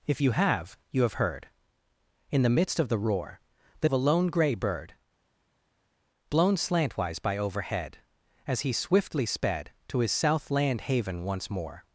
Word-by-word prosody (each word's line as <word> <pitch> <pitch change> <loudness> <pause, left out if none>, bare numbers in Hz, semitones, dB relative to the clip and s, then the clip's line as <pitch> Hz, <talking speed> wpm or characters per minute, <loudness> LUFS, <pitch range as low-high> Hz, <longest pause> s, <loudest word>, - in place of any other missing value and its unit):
If 145 -1 0
you 135 -2 +5
have, 90 -4 +1
you 130 - +2
have 120 -5 +2
heard - - -2 0.8
In 135 -2 +3
the 120 - +4
midst 170 +9 +2
of 160 - +3
the 115 - +2
roar, 105 -3 -2 0.4
The 155 - +4
of 155 - +4
a 130 -1 +2
lone 165 +6 +4
gray 160 -7 +2
bird, 100 -10 -4 1.4
Blown 175 +6 +4
slantwise 140 - -1
by 100 - -1
overhead 100 -2 -4 0.5
As 130 - 0
he 135 -3 -1
swiftly 160 - +2
sped - - -2 0.2
To - - -2
his 115 -4 +2
south 155 -2 +2
land 140 -4 +1
haven 95 -10 -2
once 95 -1 -4
more 85 -7 -7
130 Hz, 165 wpm, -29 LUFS, 100-150 Hz, 1.4 s, you